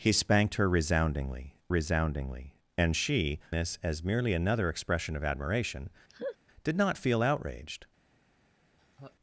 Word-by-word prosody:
He 110 - +5
spanked 105 0 +5
her 100 - +3
resoundingly 75 -6 0
resoundingly, 75 -6 -1 0.2
and 85 -2 +3
she, 80 - +1
this 85 +1 -2
as 80 -2 -3
merely 110 +4 +1
another 90 +1 +1
expression 85 -1 -2
of 70 - -6
admiration, 70 - -2 0.7
did 155 +2 0
not 195 -1 +3
feel 120 -3 +2
outraged. 145 +4 -2
85 Hz, 115 wpm, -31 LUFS, 75-105 Hz, 0.7 s, He